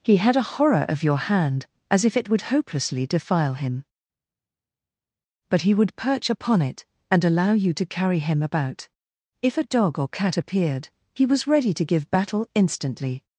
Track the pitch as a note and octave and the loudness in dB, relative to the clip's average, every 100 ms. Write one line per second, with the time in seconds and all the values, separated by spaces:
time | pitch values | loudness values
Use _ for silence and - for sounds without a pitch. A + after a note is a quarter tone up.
0 | - G3 G#3+ C4 A3 - D4+ F#3 - D3+ | 4 4 4 2 -2 0 2 2 0 -2
1 | D#3 C#3+ - G3+ D3 C3+ - _ _ G3 | 0 0 0 0 0 -2 -8 _ _ 2
2 | A3+ B3 A#3+ G#3+ - C#4 - C#3+ - C3 | 2 0 -2 -2 0 -2 -2 -6 -4 -4
3 | C3 E3+ - F3 D3 C3 C3+ B2+ - _ | -2 -2 0 0 0 -2 -4 -6 -10 _
4 | _ _ _ _ _ _ _ _ _ _ | _ _ _ _ _ _ _ _ _ _
5 | _ _ _ _ _ F3+ F3 G#3 G#3+ - | _ _ _ _ _ 0 2 2 2 0
6 | A#3+ C4 - A3+ - G#3+ C3 - - _ | -4 -2 -2 -4 0 0 0 -4 -20 _
7 | _ F3+ E3+ E3 F#3+ G#3+ F#3+ D3+ F3+ - | _ 2 4 2 2 2 0 -2 -4 -2
8 | F#3 F3 D3+ D3+ D3+ E3 C3+ - - _ | -2 0 0 0 0 -2 -4 -6 -18 _
9 | _ _ _ _ B3+ D#4+ C#4+ B3 F#3+ C#3+ | _ _ _ _ -2 -2 -2 0 0 0
10 | C#3 - F#3+ E3 - F#3+ E3 C3+ - _ | -6 -2 -2 -2 -2 -2 0 -2 -8 _
11 | _ - C4 C4+ C#4 D4+ B3+ D#3+ D#3+ E3 | _ -2 0 2 2 2 2 -2 0 0
12 | D3 F#3 G3 G#3 A3+ A3 F#3 - C3+ A#2+ | 0 -2 -2 -4 -2 0 0 0 -8 -6
13 | C3 B2+ _ | -8 -8 _